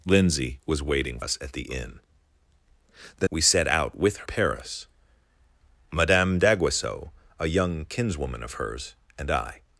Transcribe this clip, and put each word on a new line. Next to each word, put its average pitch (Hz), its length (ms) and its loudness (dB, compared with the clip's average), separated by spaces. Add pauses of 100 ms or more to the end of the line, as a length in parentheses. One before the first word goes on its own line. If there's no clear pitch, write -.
Lindsay 80 600 4
was 73 160 -2
waiting 65 380 -2
us - 200 -6
at 67 140 -12
the - 180 -8
inn; 62 300 -8 (1160)
the - 100 0
we 82 100 -2
set 82 260 4
out 73 300 0
with 101 320 0
Paris: - 640 -4 (1040)
Madame 92 480 4
d'Aguesseau, 85 720 2 (280)
a 80 100 -2
young 85 360 0
kinswoman 73 580 -4
of 57 120 -12
hers, 57 420 -8 (220)
and 69 120 -6
I. 60 300 -4 (200)